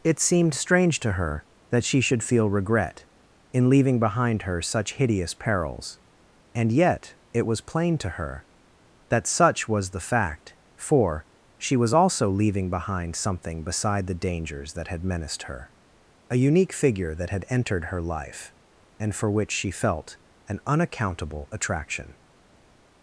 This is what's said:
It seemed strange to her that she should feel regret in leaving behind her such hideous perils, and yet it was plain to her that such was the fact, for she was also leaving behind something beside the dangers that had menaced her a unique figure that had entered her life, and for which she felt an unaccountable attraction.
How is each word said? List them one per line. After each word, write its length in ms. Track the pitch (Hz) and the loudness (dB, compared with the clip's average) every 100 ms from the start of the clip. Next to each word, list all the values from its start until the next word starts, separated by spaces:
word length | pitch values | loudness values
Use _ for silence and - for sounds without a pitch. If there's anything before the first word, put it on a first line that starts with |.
It 160 | 165 147 | 2 2
seemed 360 | - 175 170 | 4 4 4
strange 440 | 143 - 180 180 143 | 2 2 4 4 2
to 120 | 117 | 0
her 320 | 90 82 76 - _ _ | 0 0 -4 -10 _ _
that 140 | 120 | 0
she 180 | - 139 | 2 2
should 220 | 120 123 | 2 0
feel 260 | - 120 107 | 2 2 4
regret 560 | 101 95 113 87 - - _ _ _ _ | 0 2 0 0 -8 -20 _ _ _ _
in 160 | 127 127 | 2 6
leaving 300 | 139 135 123 | 6 6 4
behind 440 | 110 107 120 110 | 2 2 0 0
her 180 | - 87 | -2 -4
such 320 | - 117 104 | -2 -2 -4
hideous 420 | - 131 101 85 | -2 0 2 0
perils, 640 | - - 98 76 57 - - _ _ _ _ _ | -4 0 0 -2 -6 -12 -16 _ _ _ _ _
and 160 | 120 113 | -2 2
yet 420 | 123 175 110 - - _ | 4 4 2 -6 -20 _
it 120 | 117 | -2
was 160 | 107 110 | 0 -2
plain 380 | - 160 170 165 | -2 -2 0 0
to 120 | 98 | -4
her 360 | - 76 67 _ _ _ _ _ _ _ | -6 -8 -8 _ _ _ _ _ _ _
that 180 | 117 - | 0 0
such 400 | - 170 - - | 2 2 2 -2
was 220 | 107 92 | -2 -2
the 100 | 92 | -8
fact, 560 | - 120 95 76 - - _ - | -2 0 0 -4 -18 -20 _ -16
for 500 | - 147 95 78 - _ _ _ | 2 4 4 -2 -8 _ _ _
she 180 | - 131 | -2 2
was 160 | 117 | 4
also 380 | 151 185 - 107 | 4 4 2 0
leaving 400 | 98 107 98 92 | 2 2 2 -2
behind 440 | 90 87 95 85 | -4 -4 -4 -4
something 480 | 80 110 92 85 82 | -4 -4 -4 -6 -8
beside 460 | 80 - 107 101 95 | -6 -2 -2 -2 -2
the 140 | 87 | -4
dangers 500 | 95 85 80 71 71 | -4 -4 -6 -8 -10
that 160 | 85 80 | -10 -8
had 160 | 87 | -4
menaced 400 | 92 87 73 - | -4 -4 -6 -10
her 300 | - 65 - _ _ _ _ _ _ | -10 -12 -14 _ _ _ _ _ _
a 40 | 123 | 2
unique 360 | 135 170 190 | 4 4 2
figure 440 | - 143 98 85 80 | 2 2 2 -4 -4
that 160 | 87 | -4
had 120 | 98 - | -4 -2
entered 360 | 127 120 92 82 | -2 0 -2 -2
her 140 | 90 | -6
life, 540 | 85 78 69 - - _ _ _ _ _ | -4 -6 -8 -14 -18 _ _ _ _ _
and 160 | 107 - | -6 -2
for 160 | 110 | 0
which 200 | 104 101 | 0 0
she 200 | - 101 | -4 -4
felt 460 | - 113 80 - - _ _ - | -2 -2 -2 -8 -20 _ _ -8
an 120 | 101 - | -8 -2
unaccountable 800 | 151 175 - 101 90 78 76 76 | 0 0 -2 -4 -4 -8 -8 -10
attraction. 680 | 104 - 85 73 - - - _ _ _ _ _ _ _ _ | -8 -4 -4 -4 -10 -12 -20 _ _ _ _ _ _ _ _